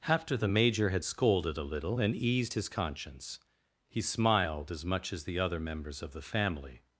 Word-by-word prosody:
After 160 -3 +2
the 110 -4 +1
major 110 0 +5
had 95 -3 -1
scolded - - +2
a 75 - -3
little 75 - -3
and 110 -1 +3
eased 120 -1 +1
his 110 -4 -2
conscience, - - -6 0.5
he - - -3
smiled 95 -10 +2
as 80 -2 -7
much 95 +1 -2
as 85 -6 -6
the 90 +2 -4
other 90 -3 0
members 75 -3 -7
of - - -9
the - - -11
family. 75 - -2
95 Hz, 190 wpm, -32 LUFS, 80-110 Hz, 0.5 s, major